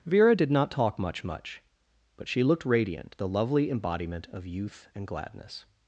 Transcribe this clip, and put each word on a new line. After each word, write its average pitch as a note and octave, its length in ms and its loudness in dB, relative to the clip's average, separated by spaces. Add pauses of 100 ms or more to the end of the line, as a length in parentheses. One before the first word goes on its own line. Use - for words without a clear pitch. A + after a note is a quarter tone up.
Vera G#3 300 6
did D#3+ 140 2
not C#3+ 220 2
talk A2+ 260 0
much F2 260 -4
much, - 380 -10 (560)
but - 100 -12
she B2 160 0
looked E3 220 2
radiant, A2+ 540 0
the G2 80 -4
lovely A#2+ 420 0
embodiment E2+ 600 -4
of F#2 160 -10
youth F#2+ 480 -8
and G2+ 120 -10
gladness. - 580 -12 (220)